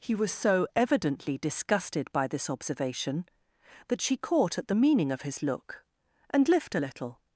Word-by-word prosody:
He 230 - -1
was 215 -1 0
so 190 -5 +3
evidently 160 - +1
disgusted 160 0 0
by 135 -3 0
this 145 +1 -2
observation, 140 +4 -4 0.6
that 245 - -2
she 265 - +1
caught 275 - +1
at - - -5
the 200 - 0
meaning 240 - +4
of 130 +1 -5
his 140 +1 -5
look, 135 -4 -5 0.5
and 280 -1 +4
lift 340 -2 +3
a - - +1
little. 125 -3 -5
160 Hz, 170 wpm, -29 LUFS, -, 0.6 s, meaning